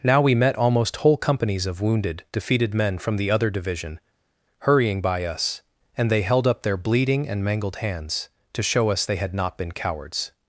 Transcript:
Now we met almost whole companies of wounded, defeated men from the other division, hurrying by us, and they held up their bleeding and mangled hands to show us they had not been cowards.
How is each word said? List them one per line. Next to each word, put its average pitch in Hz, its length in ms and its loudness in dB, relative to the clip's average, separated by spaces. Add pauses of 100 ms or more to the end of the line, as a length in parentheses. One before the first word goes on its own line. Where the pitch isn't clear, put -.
Now 127 160 6
we 143 140 4
met 123 240 4
almost 120 400 2
whole 151 200 6
companies 104 500 0
of 90 120 -6
wounded, 101 520 0
defeated 117 420 0
men 107 240 0
from 104 200 -2
the 101 120 -2
other 107 220 2
division, 87 480 -6 (600)
hurrying 117 400 2
by 90 240 -2
us, - 380 -6 (340)
and 117 140 0
they 107 100 2
held 123 260 2
up 120 140 0
their 101 160 -2
bleeding 131 500 0
and 104 160 -4
mangled 101 340 -2
hands 85 520 -6 (240)
to - 80 -4
show 110 300 2
us - 160 -2
they 107 100 -2
had 90 180 -4
not 92 240 -4
been 85 140 -6
cowards. 78 600 -8 (160)